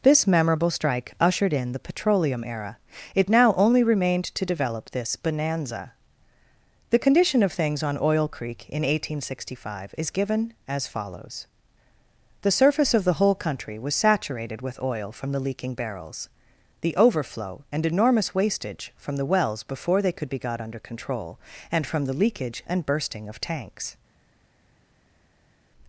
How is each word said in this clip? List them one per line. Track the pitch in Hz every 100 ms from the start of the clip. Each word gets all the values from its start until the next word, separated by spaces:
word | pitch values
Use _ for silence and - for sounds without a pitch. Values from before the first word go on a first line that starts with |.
This | 269 294
memorable | 196 175 160 156 170
strike | - 147 127 - -
ushered | 175 - 196
in | 143 123
the | 127
petroleum | - - 214 202 156 123
era. | 113 113 104 113 _ - -
It | - 190
now | 233 247
only | 180 214 247
remained | 233 208 180 180
to | 175 - 180
develop | 165 127 113 -
this | 127 117
"bonanza." | - 165 156 156 165 131 110 92 _ _ _ _ _ _ _ _ _ _
The | 240
condition | 277 285 359 254
of | 196
things | - 151 147
on | 151 143
Oil | 156 156 151
Creek | - 120 120 -
in | 131
eighteen | 143 151 - 151
sixty | - 135 - 127
five | 110 101 98 -
is | 160
given | 190 196 220 226 _ -
as | 139 -
follows: | 110 101 87 - - - _ _ _ _ _ _ _ _ _
"The | 202
surface | - 269 285 285
of | 226
the | 180 160
whole | 202
country | 190 170 135 - 107
was | 135
saturated | - 214 208 - 120 117 110
with | 127 -
oil | 131 113 101
from | - 139
the | 139
leaking | 135 131 131
barrels, | 123 117 95 80 - - _ _ _ _ _
the | 170 156
overflow | 233 160 139 - 98 92 -
and | 156
enormous | 160 170 240 233 -
wastage | 190 208 - 107 95 - _
from | - 139
the |
wells | 139 185 127 107
before | - 135 - 190
they | 190
could | - 135
be | 135
got | 123 117
under | 113 113
control, | - 117 - 123 82 120 - - -
and | 165
from | - 151
the | 135 135
leakage | 220 - 123 -
and | - 185 -
bursting | 147 - 107 107
of | -
tanks. | - 160 95 - - - _ _ _ _ _ _ _ _ _ _ _ _ _ _ _ _ _ _